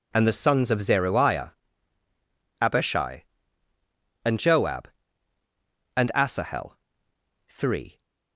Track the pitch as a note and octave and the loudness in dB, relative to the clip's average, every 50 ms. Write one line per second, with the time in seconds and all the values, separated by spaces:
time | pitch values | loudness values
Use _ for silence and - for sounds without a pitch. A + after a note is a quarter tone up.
0 | _ _ - A2 A2 A2+ G#2+ - - D#3 C#3+ C3+ B2+ A2 A#2 G#2 G2+ G#2+ A2 F#2+ | _ _ 0 2 2 2 2 2 2 2 2 2 2 0 0 0 2 2 2 2
1 | F#2 F#2 F#2+ A#2+ C#3+ C3 F#2 D2 B1+ - _ _ _ _ _ _ _ _ _ _ | 2 2 2 2 2 2 0 -2 -6 -10 _ _ _ _ _ _ _ _ _ _
2 | _ _ _ _ _ _ _ _ _ _ _ _ A#2 A2+ - C3 - - - E2 | _ _ _ _ _ _ _ _ _ _ _ _ -2 0 0 -2 -2 -2 -2 -4
3 | C#2+ B1+ C2 - _ _ _ _ _ _ _ _ _ _ _ _ _ _ _ _ | -4 -4 -10 -16 _ _ _ _ _ _ _ _ _ _ _ _ _ _ _ _
4 | _ _ _ _ _ A#2+ A2+ G#2+ - E3+ E3 D3 G2+ D2+ C2+ B1 - - _ _ | _ _ _ _ _ -2 -2 0 2 2 2 2 0 -2 -4 -8 -12 -18 _ _
5 | _ _ _ _ _ _ _ _ _ _ _ _ _ _ _ _ _ _ _ B2+ | _ _ _ _ _ _ _ _ _ _ _ _ _ _ _ _ _ _ _ -2
6 | B2 B2 - C3+ C#3 C3+ - - E2 - - A#1+ - - _ _ _ _ _ _ | -2 0 0 0 0 0 -2 -6 -6 -6 -8 -10 -10 -12 _ _ _ _ _ _
7 | _ _ _ _ _ _ _ _ _ _ _ - - C3 G#2 D2 A#1 - - _ | _ _ _ _ _ _ _ _ _ _ _ -4 -2 -2 -2 -2 -6 -12 -20 _
8 | _ _ _ _ _ _ _ | _ _ _ _ _ _ _